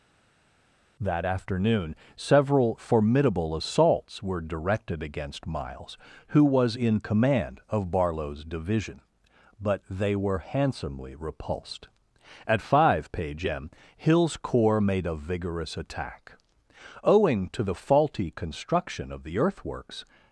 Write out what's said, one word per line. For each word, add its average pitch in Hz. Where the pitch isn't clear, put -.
That 87
afternoon 92
several 139
formidable 107
assaults -
were 95
directed 82
against 73
Miles, 71
who 147
was 127
in 113
command 110
of 98
Barlow's 78
division, 85
but 101
they 101
were 98
handsomely 71
repulsed. -
At 107
five 139
page 76
m. 82
Hill's 165
corps 110
made 95
a 82
vigorous 82
attack. -
Owing 151
to -
the 95
faulty 139
construction -
of 69
the 80
earthworks -